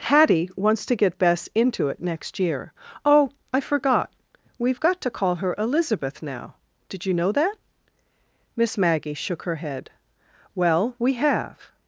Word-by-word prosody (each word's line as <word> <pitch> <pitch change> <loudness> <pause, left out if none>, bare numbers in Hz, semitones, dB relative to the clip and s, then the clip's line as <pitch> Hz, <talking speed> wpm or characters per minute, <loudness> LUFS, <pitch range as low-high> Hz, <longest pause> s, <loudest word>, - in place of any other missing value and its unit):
Hattie 285 - +5
wants 215 +2 +1
to 250 - +2
get 195 -5 +1
Bess 175 -1 +2
into 230 - +2
it 140 - -5
next 170 +2 -5
year. 165 -8 -2 0.3
Oh, 290 -2 +6 0.2
I 260 - +3
forgot; 275 -2 +1 0.5
we've 250 +1 0
got 360 +3 +2
to 250 - -2
call 185 -5 0
her 180 0 -3
'Elizabeth' 220 - -1
now. 135 -5 -8 0.3
Did 190 -1 -8
you 190 - 0
know 175 +3 +1
that?" 360 - +1 1.0
Miss 230 -2 0
Maggie 160 -4 +1
shook 170 +3 -5
her 170 -2 -3
head. 145 -4 -7 0.6
"Well, 180 +7 +2
we 260 +2 +2
have. 290 +4 -1
200 Hz, 155 wpm, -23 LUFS, 170-255 Hz, 1.0 s, Oh